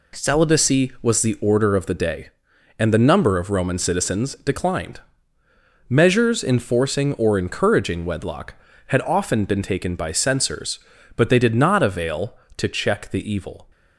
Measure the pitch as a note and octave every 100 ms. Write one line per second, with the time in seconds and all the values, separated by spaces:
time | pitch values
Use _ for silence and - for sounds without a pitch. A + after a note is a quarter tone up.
0 | _ - - D3 D#3+ D#3 - C3+ B2+ -
1 | A#2 A2 A2+ - G#2 G#2 G#2+ G2 F2+ F2
2 | E2+ C#2+ - _ _ _ _ - A2+ A2
3 | B2+ G3 C3 F2+ F2+ G2 F2+ F2+ - F2+
4 | - G2 C3+ - - - F3+ F3 - -
5 | _ _ _ _ _ _ _ _ _ C3
6 | F3+ G3 A#3 A3+ - B2 - B2 C3+ -
7 | C#3+ - A2 G2+ F2+ - G3 F#3+ - E2+
8 | E2+ D#2 F#2 C#2+ - - _ _ - C3
9 | - F3 G3 A2+ G2 G2+ F#2+ F#2 F#2 F2
10 | D#2+ E2 C3+ C3+ - - - - _ -
11 | - - A#2 B2 A#2+ A2+ D#3 G3+ A#2+ F2+
12 | E2 D#2 F#2+ - _ - G#2+ - A#2 G2+
13 | - G2 G2 G2+ - - - _ _